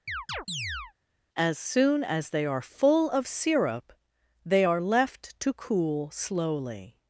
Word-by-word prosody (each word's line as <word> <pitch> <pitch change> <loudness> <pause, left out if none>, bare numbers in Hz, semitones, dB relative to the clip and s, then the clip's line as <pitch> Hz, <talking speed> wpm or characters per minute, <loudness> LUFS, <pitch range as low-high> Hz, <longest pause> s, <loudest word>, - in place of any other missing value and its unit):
As 165 -2 +1
soon 280 +3 +3
as 160 -1 -3
they 150 -2 -1
are 135 -3 -2
full 310 - +3
of 270 -1 0
syrup 275 - 0 0.5
they 195 +2 +4
are 170 -1 +3
left 235 +8 0
to 275 - 0
cool 155 -11 -2
slowly. 150 - -5
170 Hz, 120 wpm, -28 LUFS, -, 0.5 s, they